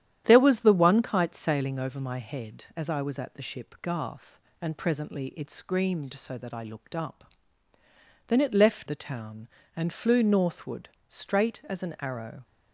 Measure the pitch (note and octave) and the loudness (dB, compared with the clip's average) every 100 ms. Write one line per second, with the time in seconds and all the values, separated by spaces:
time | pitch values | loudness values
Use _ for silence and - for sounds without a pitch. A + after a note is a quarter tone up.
0 | _ _ - A#3+ C#4 A#3+ A3 F#3 E3+ G#3+ | _ _ 8 8 8 6 4 6 6 6
1 | A3+ F#3+ E3+ - - C#3+ C3+ C3+ C3 C3+ | 2 0 0 -2 -2 0 -2 -4 -6 -6
2 | C3 B2+ A2 C#3+ A2 A#2+ - - D3+ D3 | -6 -8 -8 -10 -10 -14 -14 -8 -4 -4
3 | C#3 C#3 B2+ - C3+ B2+ A#2 - - E3+ | -4 -6 -10 -10 -12 -12 -14 -10 -6 -4
4 | A#2+ A#2+ - _ _ _ E3 D#3 F3 D3 | -6 -10 -20 _ _ _ -8 -4 -4 -4
5 | D3+ - C3+ - D3 - - F#3 F#3+ F3 | -6 -8 -8 -8 -12 -12 -4 -2 -2 -4
6 | C#3 C3 - B2+ A#2+ A#2 A2 A2 _ E3 | -6 -12 -10 -10 -8 -10 -10 -12 _ -8
7 | D#3 - - _ _ _ _ _ _ _ | -8 -10 -20 _ _ _ _ _ _ _
8 | _ _ _ B3 C#4+ G3+ G#3+ - - D3+ | _ _ _ 2 4 6 6 4 -10 -10
9 | - B2 A2 A2 A2 _ _ - E3 - | -8 -8 -10 -14 -18 _ _ -6 -6 -2
10 | A3+ B3 G#3+ G3+ F3+ - - A#2 - _ | 2 4 4 4 2 -2 -10 -10 -12 _
11 | _ - - G3 A3+ - D4 F#3 F3+ - | _ -16 -2 0 0 -4 -10 -8 -8 -8
12 | C3+ B2 A2+ - - _ _ | -8 -6 -10 -14 -20 _ _